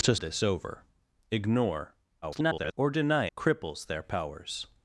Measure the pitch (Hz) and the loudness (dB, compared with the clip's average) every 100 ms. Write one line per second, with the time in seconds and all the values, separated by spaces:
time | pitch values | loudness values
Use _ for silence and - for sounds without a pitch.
0 | - 107 82 - 107 90 - - _ _ | 4 2 0 0 2 2 -2 -10 _ _
1 | _ _ _ 110 104 120 113 78 73 _ | _ _ _ -2 2 2 2 0 -6 _
2 | _ _ 80 73 160 78 78 - 143 151 | _ _ -8 0 0 0 -4 0 0 2
3 | 147 151 95 - 160 156 82 73 - 78 | 2 2 0 0 0 2 -2 -8 -6 -6
4 | - 92 76 76 73 - - _ | -4 -4 -4 -8 -10 -10 -12 _